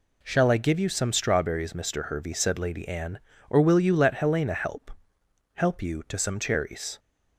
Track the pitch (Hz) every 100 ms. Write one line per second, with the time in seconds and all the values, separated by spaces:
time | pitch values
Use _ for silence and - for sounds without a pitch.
0 | _ _ - 139 127 117 147 160 190 -
1 | 120 - - 92 85 82 82 87 80 76
2 | - 73 87 85 95 87 87 87 87 87
3 | 82 92 _ _ - 143 156 175 180 170
4 | 139 - 151 165 139 82 - - - -
5 | _ _ _ _ _ - 175 175 87 80
6 | - 101 - 98 - 85 71 - - -
7 | _ _ _